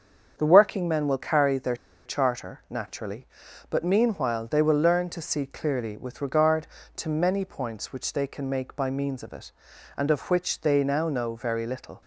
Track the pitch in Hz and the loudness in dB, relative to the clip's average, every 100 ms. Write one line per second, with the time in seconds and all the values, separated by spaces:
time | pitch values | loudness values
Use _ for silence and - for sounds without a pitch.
0 | _ _ _ - 151 185 208 196 175 156 | _ _ _ -4 8 8 8 0 -2 0
1 | 147 135 - 151 143 135 131 123 _ _ | 0 -2 2 2 4 2 -2 -4 _ _
2 | - - 131 120 92 127 _ 120 104 - | -8 0 0 0 -10 -14 _ -8 -8 -8
3 | 104 110 - - - - - 160 175 202 | -8 -8 -12 -20 -20 -20 -4 -2 2 2
4 | 233 208 131 113 113 151 156 147 165 175 | 2 0 -2 -2 0 2 2 4 4 2
5 | 180 - - 151 139 - 156 135 113 104 | -2 -8 -6 -6 -6 -4 -2 -2 -4 -8
6 | 127 - 139 156 156 160 147 - - - | -10 -6 -2 2 4 2 -4 -20 -16 -8
7 | 156 156 180 196 185 - 120 110 - 127 | -4 0 0 0 -6 -6 -6 -6 -10 -8
8 | - 147 139 - 135 135 131 - 131 135 | -6 -4 -4 -4 -4 -4 -4 -4 -4 -2
9 | 139 131 - 69 - _ - - - - | -4 -4 -10 -14 -16 _ -20 -20 -14 -4
10 | 143 147 - 175 - - 147 143 139 143 | 0 0 2 0 0 -2 2 2 2 0
11 | 165 135 117 117 120 117 117 127 - 92 | 0 0 -2 -4 -2 -2 -2 -6 -10 -16